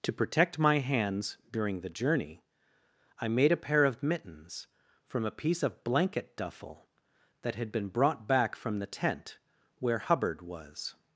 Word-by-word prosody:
To - - 0
protect 170 +1 +2
my 150 -1 +6
hands 110 -7 -1
during 105 -5 -2
the 95 - -7
journey 110 - -1 0.8
I 115 - -2
made 130 +7 +5
a 170 - +5
pair 150 -1 +4
of 135 -3 0
mittens 90 - -4 0.4
from 110 - -3
a 110 - -2
piece 170 +2 -1
of - - -2
blanket 140 +10 0
duffel - - -10 0.6
that - - -2
had 115 -1 -5
been 105 -3 -2
brought 120 +2 +1
back 130 -5 +3
from 105 -4 -4
the 100 - -5
tent - - -3 0.4
where 120 -2 +1
Hubbard - - +1
was. 80 -4 -9
115 Hz, 160 wpm, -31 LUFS, 100-145 Hz, 0.8 s, my